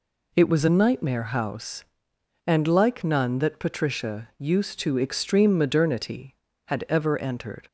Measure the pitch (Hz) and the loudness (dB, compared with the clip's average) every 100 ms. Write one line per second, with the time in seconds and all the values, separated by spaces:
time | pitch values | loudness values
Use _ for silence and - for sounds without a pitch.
0 | _ _ _ - 170 160 160 175 220 254 | _ _ _ 2 4 4 4 4 4 2
1 | 147 123 110 131 107 113 - - _ _ | -2 -2 -2 -4 -4 -8 -12 -16 _ _
2 | _ _ _ _ - 160 156 175 226 240 | _ _ _ _ 0 2 4 4 2 0
3 | 165 147 123 127 156 - 170 - 151 - | -2 0 0 0 -2 -2 -6 -2 -4 -2
4 | 117 104 117 _ 143 185 202 - 165 131 | -6 -8 -12 _ -2 0 -2 -6 -2 -2
5 | 135 - - 196 214 185 143 147 165 117 | -2 -4 0 4 4 4 2 2 2 -2
6 | - 120 135 _ _ _ - 139 - 160 | -6 -12 -14 _ _ _ -8 -6 -2 -2
7 | 151 147 135 123 113 - - | 0 -2 -4 -6 -8 -12 -16